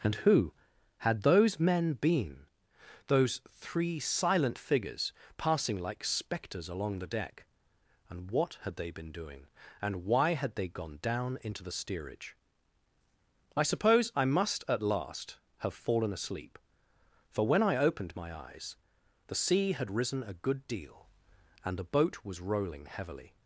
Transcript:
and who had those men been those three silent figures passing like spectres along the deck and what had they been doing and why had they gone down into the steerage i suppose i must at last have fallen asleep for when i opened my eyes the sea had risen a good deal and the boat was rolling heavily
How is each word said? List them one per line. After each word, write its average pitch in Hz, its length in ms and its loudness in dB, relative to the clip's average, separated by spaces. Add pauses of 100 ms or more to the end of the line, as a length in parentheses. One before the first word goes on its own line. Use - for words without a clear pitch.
and 107 120 4
who 170 380 6 (460)
had 110 240 0
those 190 360 6
men 170 340 4
been 113 480 0 (640)
those 135 420 4
three 170 500 -4
silent 170 580 2
figures 95 560 -2 (240)
passing 151 400 0
like 90 260 -6
spectres - 680 -6
along 98 300 -2
the 90 80 -6
deck - 380 -6 (640)
and 90 200 -10
what 139 320 0
had 87 140 -6
they 85 160 -6
been 82 200 -12
doing 73 340 -12 (360)
and 95 240 -4
why 135 280 2
had 131 220 -4
they 95 120 -2
gone 80 340 -8
down 123 400 -2
into 107 220 -6
the 87 80 -8
steerage - 640 -8 (1200)
i - 80 2
suppose 226 520 4
i 135 100 4
must 165 420 2
at 117 140 0
last 104 560 -2 (220)
have 101 140 -2
fallen 113 400 0
asleep - 440 -8 (720)
for 110 180 0
when 170 160 4
i 175 140 2
opened 135 380 0
my 85 200 -8
eyes - 400 -14 (520)
the 107 80 -8
sea 196 380 2
had 123 180 -4
risen 123 340 -2
a 104 100 -10
good 131 360 -4
deal 82 380 -10 (580)
and 92 120 -2
the 92 60 -6
boat 156 400 2
was 92 160 -10
rolling 90 460 -2
heavily 73 480 -10 (120)